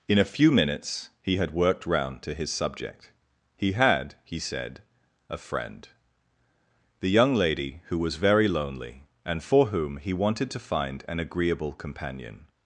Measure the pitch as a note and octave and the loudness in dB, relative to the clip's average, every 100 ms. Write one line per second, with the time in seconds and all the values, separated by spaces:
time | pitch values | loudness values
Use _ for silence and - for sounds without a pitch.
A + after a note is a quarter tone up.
0 | - G2+ F#2+ - D#3 B2 D2 D2 - - | 4 2 4 4 4 6 2 -2 -8 -10
1 | - _ - F#2 E2+ D#2+ F2 F#2+ E2+ D#2+ | -12 _ -2 0 0 2 2 2 0 0
2 | C2+ B1+ - D2+ D2+ - D#2 C2+ A#1+ - | 0 -8 -10 -6 -6 -4 -4 -4 -12 -12
3 | - _ _ _ _ _ G2 G2 C3 D2+ | -20 _ _ _ _ _ -2 4 2 2
4 | D2 - _ E2 - C2 A#1+ C2 _ _ | -2 -14 _ -10 -6 -6 -8 -12 _ _
5 | _ _ _ E2 - C2+ A1+ G#1 - _ | _ _ _ -12 -6 -6 -6 -14 -20 _
6 | _ _ _ _ _ _ _ _ _ _ | _ _ _ _ _ _ _ _ _ _
7 | F#2+ G#2 C3 A#2+ F2 D2 C#2 D2 - E2+ | 2 4 6 4 2 0 -6 -10 -6 -2
8 | E2 D2+ G2 G#2 G#2+ D#2+ C#2+ C2 A#1+ C2 | -2 0 2 4 4 0 -4 -8 -12 -16
9 | - _ - E2 - C#3 B2 F#2+ D2 C#2+ | -20 _ -6 -6 4 4 4 0 -4 -6
10 | E2 F2+ G#2 A2 C3 A#2+ - D#2+ C#2 C2+ | -6 0 0 0 -6 -6 -4 -4 -2 -8
11 | - E2 D#2+ F2 E2+ D#2 D2+ D2 D#2 C#2 | -8 -6 -4 0 0 0 -4 -8 -12 -8
12 | C#2 C2 A1+ G#1+ - _ | -10 -10 -14 -16 -20 _